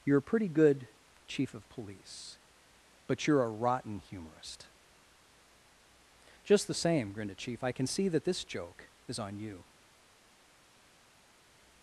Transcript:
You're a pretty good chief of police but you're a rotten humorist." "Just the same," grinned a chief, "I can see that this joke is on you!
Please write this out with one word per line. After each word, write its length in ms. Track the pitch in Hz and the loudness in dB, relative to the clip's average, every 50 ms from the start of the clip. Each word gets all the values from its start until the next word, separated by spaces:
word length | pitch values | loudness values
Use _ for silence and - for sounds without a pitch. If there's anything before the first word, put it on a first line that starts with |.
| _ | _
You're 140 | 143 143 | 6 4
a 40 | 143 | 4
pretty 260 | - - - 226 226 | 4 4 0 2 2
good 400 | 180 143 160 156 147 139 135 123 - - - - - - - - | 2 4 6 6 6 6 4 -2 -14 -18 -20 -20 -20 -20 -20 -14
chief 260 | - - - 135 - - | -8 -4 -4 -4 -4 -4
of 160 | 110 - - | -16 -18 -14
police 720 | - - 110 98 98 95 - - - - - - - - - - - - - - - - - - - - - - | -12 -12 -12 -12 -14 -16 -18 -18 -16 -16 -16 -16 -18 -20 -20 -20 -20 -20 -20 -20 -20 -20 -20 -20 -20 -20 -4 -4
but 160 | 135 - - | -4 0 2
you're 160 | - 151 139 123 | 4 4 4 4
a 60 | 113 | 0
rotten 500 | 107 107 117 123 123 127 - 110 104 95 | -2 0 0 0 0 0 -2 -8 -10 -10
humorist." 720 | - - 107 92 82 78 78 - - - - - - - - - - - - - - - - - - - - - - - - - - - - - - - - - - - - - - - - - - | -10 -12 -14 -12 -12 -14 -16 -18 -16 -16 -16 -16 -20 -20 -20 -20 -20 -20 -20 -20 -20 -20 -20 -20 -20 -20 -20 -20 -20 -20 -20 -20 -20 -20 -20 -20 -20 -20 -20 -20 -20 -20 -20 -20 -20 -20 -20 -20 4
"Just 200 | - 208 202 - | 4 4 4 4
the 80 | - 151 | -2 -4
same," 380 | - - 170 170 147 113 98 | 0 2 2 4 4 0 -2
grinned 180 | 98 110 107 101 | -4 -6 -6 -8
a 60 | 95 | -8
chief, 260 | - - 127 120 - | -8 -8 -8 -6 -2
"I 120 | - 127 123 | -4 -4 0
can 120 | - 131 | 0 -2
see 220 | 127 - - 196 | 0 0 0 0
that 180 | 196 160 143 - | 2 2 2 2
this 200 | 180 185 - - | 0 -2 -2 -6
joke 480 | - - 107 87 85 - - - - - - - | -8 -8 -8 -8 -10 -14 -20 -20 -20 -20 -18 -12
is 100 | - 123 | -10 -8
on 200 | 120 107 98 101 | -6 -6 -8 -8
you! 260 | 101 107 110 98 90 90 - - - - - - - - - - - - - - _ - - - - - - _ - - - - - - - - - _ - - - _ - - - - - - - | -8 -8 -10 -10 -12 -16 -20 -20 -20 -20 -20 -20 -20 -20 -20 -20 -20 -20 -20 -20 _ -20 -20 -20 -20 -20 -20 _ -20 -20 -20 -20 -20 -20 -20 -20 -20 _ -20 -20 -20 _ -20 -20 -20 -20 -20 -20 -20